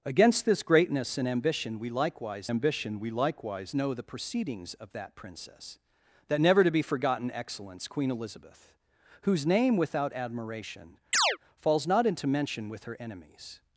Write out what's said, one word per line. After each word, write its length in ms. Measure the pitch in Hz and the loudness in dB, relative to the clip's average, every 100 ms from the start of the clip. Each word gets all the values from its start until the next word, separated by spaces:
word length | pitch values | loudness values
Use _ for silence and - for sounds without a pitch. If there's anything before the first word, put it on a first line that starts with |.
Against 420 | 139 135 226 233 | 0 6 6 6
this 180 | - 196 | 2 0
greatness 560 | - 160 180 139 120 - | 6 6 6 0 -2 -2
and 80 | 127 | 0
ambition 500 | 123 147 151 117 110 | 2 0 -2 -6 -6
we 140 | 117 | -4
likewise 580 | 120 160 - 110 101 | -2 -2 -4 -8 -8
ambition 520 | 98 117 147 143 110 104 | -4 0 0 0 -6 -6
we 140 | 113 | -4
likewise 600 | 113 143 - 110 98 95 | 0 -2 -2 -8 -6 -4
know 220 | 139 139 | -2 -2
the 100 | 120 | -4
proceedings 720 | - 123 - 240 190 107 87 | -8 -12 -8 -6 -6 -8 -10
of 180 | - 101 | -14 -14
that 240 | 110 98 - | -12 -12 -14
princess, 600 | 92 85 - - - - _ _ _ _ _ | -16 -16 -18 -18 -20 -20 _ _ _ _ _
that 120 | 147 | 4
never 240 | 165 190 | 6 8
to 60 | 175 | 6
be 120 | 160 | 4
forgotten 500 | - 135 135 120 123 | 0 0 0 0 -4
excellence, 560 | 113 120 - 98 92 - | -6 -10 -12 -12 -14 -8
Queen 220 | - 135 | -2 -2
Elizabeth; 640 | 120 110 - 80 - _ _ _ _ _ - | -2 -6 -10 -20 -20 _ _ _ _ _ -4
whose 240 | - 180 143 | 0 2 2
name, 320 | 196 262 214 | 4 4 2
without 340 | 156 151 143 | 0 -2 -4
admiration, 840 | 123 123 120 110 110 104 - 82 - _ - 1077 415 _ | -4 -8 -8 -8 -10 -12 -16 -18 -20 _ 0 0 -4 _
falls 320 | _ 160 156 147 | _ 0 0 2
not 200 | 202 240 | 2 2
into 200 | 175 139 | 0 0
mention 440 | 143 143 120 107 | 0 -2 -6 -8
with 140 | 107 | -10
her 120 | - 117 | -12 -12
enemies. 640 | 117 95 78 _ - - _ | -12 -12 -18 _ -20 -20 _